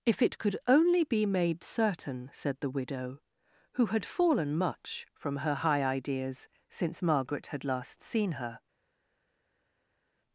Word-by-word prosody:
"If 230 +1 +2
it - - +2
could 205 -3 0
only 335 +7 +7
be 220 -8 +1
made 175 -4 +1
certain," 145 - -1
said 140 -2 -3
the 140 - -2
widow, 130 0 -5 0.5
who 245 -4 +3
had 220 -1 0
fallen 250 - +2
much 180 0 -2
from 140 -2 -4
her 150 +1 0
high 145 -1 +2
ideas 130 0 -2 0.2
since 170 +1 -4
Margaret 145 -4 +1
had 145 -3 -6
last 130 -2 -4
seen 210 -6 0
her. 120 -5 -7
150 Hz, 140 wpm, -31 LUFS, 135-210 Hz, 0.5 s, only